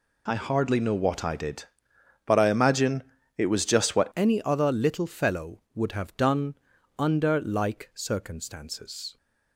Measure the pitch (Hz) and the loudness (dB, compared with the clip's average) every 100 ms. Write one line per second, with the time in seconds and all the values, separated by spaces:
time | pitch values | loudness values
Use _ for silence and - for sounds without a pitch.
0 | _ _ - 113 - 139 127 123 113 101 | _ _ -6 -6 0 0 2 2 2 2
1 | 92 85 85 78 76 71 - _ _ _ | 0 0 -6 -4 -6 -8 -18 _ _ _
2 | _ _ - 110 107 107 131 135 135 135 | _ _ 2 4 6 6 4 4 0 0
3 | - _ _ - 95 104 - 117 - - | -8 _ _ -2 0 0 2 2 2 0
4 | 95 - 214 220 - 143 147 120 143 - | 0 0 0 0 0 0 0 2 0 0
5 | 170 - 123 90 80 - _ 107 110 104 | -8 -2 -2 -2 -8 -16 _ -6 -4 -4
6 | 95 - 131 139 143 - _ _ _ - | -8 0 0 2 -4 -8 _ _ _ -2
7 | 151 156 156 156 110 104 104 - - - | 0 2 2 0 0 -2 -2 -4 -14 -12
8 | - 101 - 82 - 85 76 - - - | -4 -4 -4 -12 -12 -14 -14 -14 -14 -14
9 | - _ _ _ _ | -14 _ _ _ _